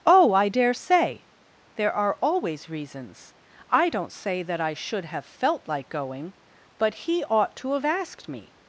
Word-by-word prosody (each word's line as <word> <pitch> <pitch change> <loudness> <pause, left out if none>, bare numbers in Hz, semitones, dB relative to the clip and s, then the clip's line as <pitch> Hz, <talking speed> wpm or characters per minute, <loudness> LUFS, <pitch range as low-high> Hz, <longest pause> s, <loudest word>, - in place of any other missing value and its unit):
"Oh, 350 - +9
I 200 +1 +5
dare 245 +3 +3
say! 350 +6 +2 0.5
There 210 -1 +1
are 205 -1 0
always 275 - -1
reasons. 145 -5 -11 0.4
I 340 +1 +5
don't - - -4
say 185 -3 -4
that 175 -1 -4
I 160 -1 -1
should 190 +4 -5
have - - -7
felt 295 - -1
like 145 -4 -5
going, 145 +4 -7 0.4
but 215 -1 +2
he 340 +1 0
ought 220 -2 +2
to 265 +2 -3
have 280 0 -2
asked 335 +4 -2
me. - - -12
210 Hz, 175 wpm, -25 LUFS, -, 0.5 s, Oh